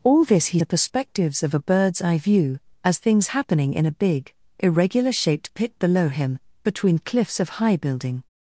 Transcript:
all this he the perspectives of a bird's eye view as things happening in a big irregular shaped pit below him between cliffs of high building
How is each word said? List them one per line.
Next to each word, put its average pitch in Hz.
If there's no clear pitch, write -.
all 294
this 202
he 175
the 160
perspectives 175
of 151
a 151
bird's 190
eye 170
view 151
as 180
things 214
happening 151
in 156
a 156
big 156
irregular 190
shaped -
pit 233
below 180
him 135
between 185
cliffs -
of 180
high 220
building 131